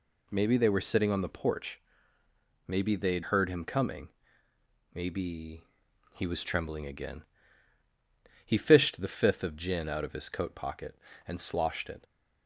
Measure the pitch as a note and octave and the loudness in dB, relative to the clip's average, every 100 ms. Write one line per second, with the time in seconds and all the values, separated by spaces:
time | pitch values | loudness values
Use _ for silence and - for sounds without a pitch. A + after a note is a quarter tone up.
0 | _ _ _ G2 G#2+ B2 A2+ G2 - A2 | _ _ _ 0 4 6 6 4 2 2
1 | G#2 G2+ F#2 - B2+ - - - _ _ | 4 2 -2 -2 -2 -2 -8 -14 _ _
2 | _ _ _ _ _ _ - F#2+ G2 G2+ | _ _ _ _ _ _ -4 -2 0 0
3 | F#2+ F2+ E2+ G2+ F2+ F2 E2 C3+ B2 D#2+ | 0 0 0 0 2 -4 -2 -2 -2 -4
4 | C#2+ _ _ _ _ _ _ _ _ F2 | -14 _ _ _ _ _ _ _ _ -6
5 | F2+ F#2 F2+ E2 D#2+ D#2+ _ _ _ _ | -4 -4 -6 -6 -10 -14 _ _ _ _
6 | _ - F2 E2 - F2+ D#2 D#2 C#2+ C#2+ | _ -6 -4 -4 -2 -2 -2 -6 -8 -8
7 | C2+ C#2 - _ _ _ _ _ _ _ | -10 -10 -16 _ _ _ _ _ _ _
8 | _ _ _ - - G#2+ - D3+ - - | _ _ _ -20 -2 -2 8 8 8 -2
9 | F#2+ - G#2+ - F2+ D#2 E2+ F2 D#2 D2+ | -8 2 2 2 -6 -6 -4 -2 -2 -4
10 | D2 D2+ - - F2 - C2+ - C#2 _ | -4 -6 -6 -4 -6 -4 -8 -8 -12 _
11 | - - - F2 - F2 E2 - - - | -20 -18 -10 -2 0 0 -2 -2 -10 -12
12 | _ _ _ _ | _ _ _ _